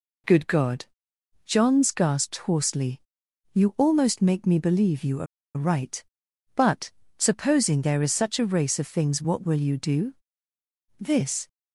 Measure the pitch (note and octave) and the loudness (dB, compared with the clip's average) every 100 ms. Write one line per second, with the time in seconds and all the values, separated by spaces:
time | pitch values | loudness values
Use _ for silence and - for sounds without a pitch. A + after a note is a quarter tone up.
0 | _ _ - E3+ - E3 B2+ B2 - _ | _ _ 2 2 4 0 0 -4 -12 _
1 | _ _ _ _ - G#3+ A#3+ C4+ C4+ - | _ _ _ _ -2 2 4 4 2 0
2 | E3 C#3+ - - - D#3+ - C#3 B2+ C3 | 0 0 -4 -8 -4 -2 -2 -4 -6 -6
3 | _ _ _ _ _ F#3+ G3+ - D4 D4+ | _ _ _ _ _ 0 0 2 2 4
4 | B3+ - F#3 F#3 F#3 E3+ E3+ F3+ G#3 C#3+ | 2 2 0 2 0 2 2 2 0 0
5 | C#3+ C3+ - _ _ C#3 D3+ D#3+ B2+ - | -4 -6 -8 _ _ -6 -2 -2 -4 -12
6 | _ _ _ _ _ - B3+ - - _ | _ _ _ _ _ 0 0 0 -8 _
7 | - _ - G#3 C4+ D4 G#3 C#3+ D3 D3 | -20 _ -2 0 0 2 2 0 0 0
8 | D3 - A3 - A3+ F#3 C#3 - D3 - | -2 -2 -2 -2 -2 0 0 -4 -4 -2
9 | D3 C#3+ D#3 F3+ F3+ D3+ C#3+ C#3 - C#3+ | -2 -2 -2 -4 -2 -2 -2 -2 -2 -2
10 | A#3 - _ _ _ _ _ _ _ _ | -2 -8 _ _ _ _ _ _ _ _
11 | G#3 D4 C#3 - - _ _ | -2 -2 -2 -6 -10 _ _